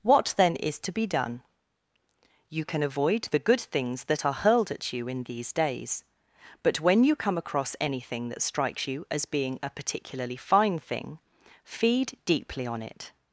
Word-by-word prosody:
What 270 +6 +6
then 180 -3 +6
is 155 -1 -3
to 190 - -4
be 225 +4 0
done? 125 - -2 1.1
You 160 0 -4
can 155 -1 -2
avoid 145 +10 +1
the 150 - +4
good 235 - +4
things 125 -1 -3
that 155 -1 0
are 140 - +3
hurled 215 - +4
at - - -4
you 120 0 -4
in 130 -1 -5
these 120 0 -7
days, 155 -6 -1 0.6
but - - +3
when 180 +8 +6
you 300 +3 +6
come 200 -10 -1
across 140 -5 -2
anything 120 -4 -3
that - - -9
strikes 140 -2 0
you 135 +5 -5
as 150 -1 0
being 135 -3 -2
a 140 - -4
particularly 130 -3 -6
fine 195 +6 +4
thing, 155 0 -7 0.5
feed 240 +2 +1
deeply 145 -6 0
on 115 -1 -5
it. 110 - -12
150 Hz, 175 wpm, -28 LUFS, 130-190 Hz, 1.1 s, What